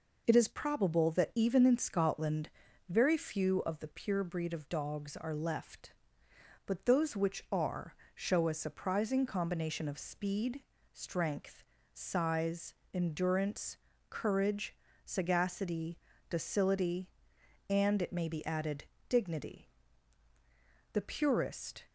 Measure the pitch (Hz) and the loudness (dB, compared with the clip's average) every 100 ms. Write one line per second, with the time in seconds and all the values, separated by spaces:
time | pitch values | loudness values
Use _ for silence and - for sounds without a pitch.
0 | _ _ - 233 220 - 294 294 190 165 | _ _ 6 6 6 -2 -4 0 2 4
1 | 160 165 170 233 226 254 254 240 - - | 2 2 0 2 2 6 6 4 0 0
2 | 160 - 151 156 156 - - - - 185 | 0 0 -2 -2 -4 -14 -20 -20 -2 2
3 | 277 320 - 196 190 190 - 156 156 - | 4 2 -2 0 2 2 -2 -6 -10 -8
4 | - 196 180 180 170 160 151 160 147 151 | -2 -2 -2 -4 -4 -4 -4 -4 -2 -6
5 | 147 - 160 151 165 151 - - - - | -8 -8 -6 -2 -2 -4 -6 -20 -20 -20
6 | _ _ _ - - - - 185 - 269 | _ _ _ -20 -20 -18 -6 0 4 4
7 | 311 202 196 - - 185 156 - - - | 4 0 -2 -2 -4 -2 0 -4 -10 -16
8 | - - - 175 165 156 151 - 190 190 | -20 -12 0 2 2 -2 -8 -6 -2 0
9 | 220 262 262 190 170 165 160 - 147 143 | 0 0 0 -2 -2 0 -2 -2 -6 -6
10 | - - 202 202 240 277 _ _ _ - | -12 -6 -2 -2 -2 -6 _ _ _ -16
11 | - 180 160 147 - - _ _ _ - | -6 -2 0 -2 -10 -20 _ _ _ -16
12 | - 180 165 160 165 170 - _ _ 185 | -4 0 2 2 0 -4 -12 _ _ -2
13 | 175 151 180 185 196 - - - _ _ | -2 2 2 2 0 -4 -12 -14 _ _
14 | _ - 220 196 196 208 - - _ _ | _ -4 0 2 2 0 -8 -12 _ _
15 | - - 175 175 180 - 175 165 165 170 | -6 -4 2 2 0 -2 -4 -4 -4 -8
16 | _ _ _ 165 - 208 190 190 175 175 | _ _ _ -4 0 2 4 2 0 -2
17 | 185 _ _ _ - _ - 202 202 208 | -6 _ _ _ -20 _ 0 2 2 2
18 | 185 175 165 156 156 160 151 143 - _ | 0 -2 -2 -4 -2 -2 -2 -4 -10 _
19 | - 247 180 156 - - - _ _ _ | 0 0 2 -6 -6 -14 -20 _ _ _
20 | _ _ _ _ _ _ _ _ _ 208 | _ _ _ _ _ _ _ _ _ -4
21 | - - 294 214 135 - - - - | -4 0 2 2 0 -4 -12 -14 -18